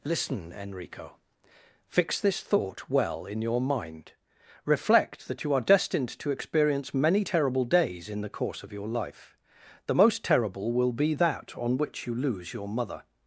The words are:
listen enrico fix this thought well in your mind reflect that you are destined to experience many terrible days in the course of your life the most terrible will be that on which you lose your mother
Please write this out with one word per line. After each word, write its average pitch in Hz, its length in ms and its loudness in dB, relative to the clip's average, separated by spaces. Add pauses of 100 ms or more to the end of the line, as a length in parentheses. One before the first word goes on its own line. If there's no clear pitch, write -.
listen 120 480 -4
enrico 95 640 -10 (720)
fix - 320 0
this 196 220 0
thought - 480 -2
well 92 380 0
in 107 160 -4
your 117 180 0
mind 87 520 -4 (520)
reflect - 600 2
that - 160 -6
you 147 100 0
are 131 80 2
destined - 480 4
to - 220 -4
experience 143 640 0
many 170 300 4
terrible 139 440 2
days 110 440 0
in 104 120 -4
the 101 100 -4
course - 320 -4
of 101 100 -12
your 101 140 -6
life 110 500 -6 (520)
the 135 80 2
most 202 260 6
terrible 110 480 2
will 123 220 2
be 151 220 0
that 143 440 -2
on 123 200 0
which - 280 -4
you 117 80 -4
lose 117 400 -4
your 104 140 -6
mother 104 340 -4 (240)